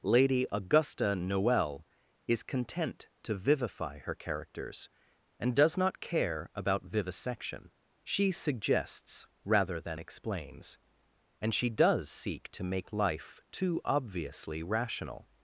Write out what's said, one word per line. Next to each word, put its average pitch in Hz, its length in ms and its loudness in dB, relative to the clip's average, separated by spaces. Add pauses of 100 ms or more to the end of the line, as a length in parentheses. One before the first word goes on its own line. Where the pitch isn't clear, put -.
Lady 127 480 4
Augusta 104 640 2
Noel 92 720 2 (420)
is 117 160 2
content 131 640 -4 (140)
to 107 120 -2
vivify 95 640 0
her 80 160 -4
characters, 76 720 -6 (500)
and 117 160 0
does 147 220 4
not 185 220 0
care 85 540 -2
about 98 300 0
vivisection; 92 880 -4 (320)
she 196 280 2
suggests - 960 -2 (160)
rather 95 380 2
than 80 180 -4
explains; 80 800 -6 (600)
and 110 140 0
she 123 160 2
does 113 400 4
seek - 420 -4
to - 120 -6
make 92 280 -2
life 98 480 0 (120)
too 180 340 0
obviously 87 760 -2
rational. 87 680 -4 (140)